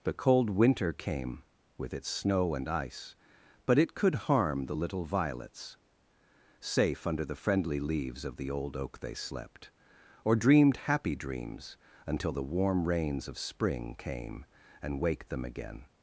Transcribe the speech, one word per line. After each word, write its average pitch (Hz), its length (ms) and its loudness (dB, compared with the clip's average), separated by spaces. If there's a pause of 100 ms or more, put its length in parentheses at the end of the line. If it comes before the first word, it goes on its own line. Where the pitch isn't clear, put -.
The - 100 0
cold 127 360 4
winter 104 440 4
came, 64 500 -6 (340)
with 65 160 -6
its 69 160 -8
snow 92 460 0
and 67 120 -4
ice, 73 480 -6 (520)
but 123 100 6
it 156 160 4
could 185 220 2
harm 82 500 2
the 69 100 -4
little 85 300 -2
violets. 73 760 -4 (840)
Safe 90 440 0
under 78 200 0
the 73 100 -6
friendly 85 460 0
leaves 71 420 -4
of 64 140 -6
the 67 120 -6
old 69 280 -4
oak 67 220 -6
they 60 140 -8
slept, - 580 -12 (520)
or 113 140 4
dreamed 139 400 8
happy 117 400 -2
dreams 62 600 -8 (300)
until 76 240 0
the 67 120 -4
warm 90 440 2
rains 78 400 0
of - 100 -10
spring 60 640 -4
came 58 460 -8 (360)
and 71 200 -4
waked 82 280 -2
them 67 140 -4
again. 58 420 -10 (180)